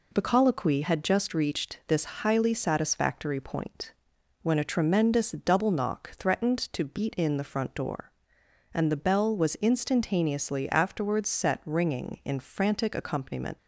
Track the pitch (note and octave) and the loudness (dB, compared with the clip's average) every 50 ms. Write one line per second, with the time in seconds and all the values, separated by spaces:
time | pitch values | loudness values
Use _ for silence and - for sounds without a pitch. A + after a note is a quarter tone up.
0 | _ _ - G3+ - - - B3+ C4+ C4 A#3+ - - E3+ C#3+ C#3 D3 F3 E3+ D3+ | _ _ -2 -2 0 4 4 4 4 4 2 2 0 0 0 2 0 0 -2 -2
1 | D3+ - F#3+ G3+ - - - D#3+ D3+ D3 - - - - - - _ - D#3+ D3+ | 2 0 2 2 0 -2 0 0 0 0 -2 -4 -8 -8 -10 -16 _ 0 0 0
2 | - - - - - G#3+ A3 A3+ A3+ A#3 A3+ - - F3 D#3 D3+ D#3 - - - | 0 -4 -8 -4 -2 0 2 2 2 2 0 0 0 0 0 0 0 -2 -2 0
3 | C#3 C3+ C3+ - - D3 C#3+ C3+ - - - - - - _ _ - - _ _ | -2 -2 -2 -4 -6 -4 -4 -4 -6 -6 -8 -8 -8 -8 _ _ -16 -16 _ _
4 | _ _ _ _ _ _ _ _ _ E3 D#3+ D3+ D3 - - F3+ D#3 D#3 F#3 G#3 | _ _ _ _ _ _ _ _ _ 0 0 2 0 0 0 0 2 4 4 4
5 | A3+ A3+ A3+ A#3 A3 - - D3 - - F3+ F#3 G#3+ G#3+ F#3 C#3 B2+ A2+ - - | 4 4 4 2 0 0 -6 -2 2 2 2 4 4 0 0 0 -2 -4 -4 -8
6 | - - - _ - F#3 F3+ - A3+ B3 B3+ A#3+ - - - - D#3 C3+ _ F#3+ | -12 -20 -18 _ 0 0 0 2 0 0 0 0 -4 -8 -4 -4 -6 -4 _ -4
7 | G#3+ A3 - - E3 D3+ D3 C#3 C#3+ - - C3+ C3 C3 _ - C3 - - - | -4 -4 -2 -2 0 0 0 -2 -4 -4 -4 -4 -4 -4 _ -6 -4 -4 -6 -8
8 | - - _ _ _ _ _ _ _ _ _ _ _ _ - E3 D#3+ D#3 D3+ C#3+ | -10 -18 _ _ _ _ _ _ _ _ _ _ _ _ -2 0 2 2 0 0
9 | - F#3 F#3+ G3+ G#3+ A3 A3 G3 D#3+ D#3 - - - A3+ B3 B3 - - C4+ B3 | 2 2 2 2 2 0 2 2 0 0 0 0 2 2 2 0 0 0 0 0
10 | A3 - G3 F3 E3 D3+ C#3+ C#3+ - - C#3 C3+ C3+ - - D#3 F3 G3 - - | 2 2 0 2 2 2 0 -2 -4 -4 -2 -4 -2 0 2 2 2 0 -2 -4
11 | G#3 G3+ G#3 G#3+ G#3 - - - - D#3 C3 - _ D#3 D3+ E3 F3 E3 C3+ B2 | -2 0 0 0 0 -2 -2 0 0 0 0 -2 _ -4 0 0 0 0 0 -2
12 | - - - - _ - C#3 C3+ - - - - G3 G#3 G#3+ - A3+ - - - | -4 -8 -10 -8 _ -4 -4 -4 -6 -10 -4 0 0 0 2 0 -2 -2 -4 -4
13 | - - - C#3 C3 - C3 B2+ B2+ - - _ _ | -6 -4 -6 -6 -4 -6 -6 -6 -6 -6 -8 _ _